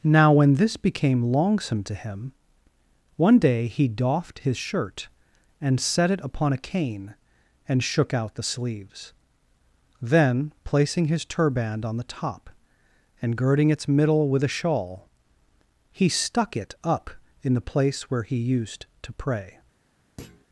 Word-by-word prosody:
Now 155 -1 +7
when 145 -1 +7
this 220 +9 +2
became 130 -10 +1
longsome 150 - +1
to 105 - -8
him, 105 +5 -10 0.9
one 225 +10 +8
day 120 - +2
he 135 +6 +1
doffed 130 +9 -3
his 130 -5 -2
shirt - - -5 0.5
and 130 -2 +1
set 175 +7 +2
it 195 -1 0
upon 140 +1 -2
a - - -2
cane 115 - -6 0.5
and 130 -3 +1
shook 150 0 0
out 110 -5 -4
the 115 - -8
sleeves; 110 -4 -6 0.9
then 140 +2 +2
placing 145 +3 +1
his 160 -2 -1
turband 120 -9 -1
on 115 -1 -5
the 120 - -5
top - - -9 0.8
and 115 -1 -1
girding 140 +5 +3
its 150 -1 -4
middle 150 +1 +4
with 135 +1 +1
a 145 - 0
shawl, 105 - -3 0.8
he 190 - +2
stuck 220 - 0
it 105 -6 -8
up - - -2 0.3
in 130 -2 +1
the 120 -4 -3
place 140 -1 -1
where 125 -3 -2
he 115 +5 -6
used 120 -3 -3 0.2
to - - -13
pray. - - -7
135 Hz, 145 wpm, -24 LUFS, 120-150 Hz, 0.9 s, one